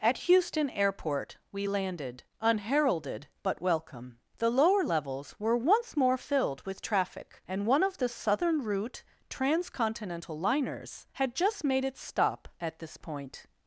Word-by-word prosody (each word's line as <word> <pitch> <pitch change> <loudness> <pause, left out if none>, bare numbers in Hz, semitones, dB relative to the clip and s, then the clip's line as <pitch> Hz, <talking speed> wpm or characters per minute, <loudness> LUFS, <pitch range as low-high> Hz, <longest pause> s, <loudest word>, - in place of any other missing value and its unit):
At 235 +4 +4
Houston 345 -6 +4
Airport 190 -8 -1
we 200 0 -3
landed, 180 -11 -3 0.2
unheralded 225 - +1 0.2
but - - -1
welcome. 155 -9 -2 0.2
The 230 - +2
lower 345 +11 +5
levels 140 -3 -2
were 225 +3 +2
once 405 - +3
more 255 -2 +4
filled 255 - -1
with 195 0 -7
traffic, 195 -4 -2
and 195 +2 -2
one 270 +8 +5
of 385 0 +1
the 250 - +1
southern 260 +7 +1
route 210 +3 -3 0.3
transcontinental 225 - -2
liners 260 - -2
had 265 -3 -1
just 390 +5 +1
made 265 -1 +2
its 270 0 -3
stop - - 0
at 165 -1 -5
this 165 -1 -11
point. 145 -4 -9
220 Hz, 145 wpm, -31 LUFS, 170-275 Hz, 0.3 s, lower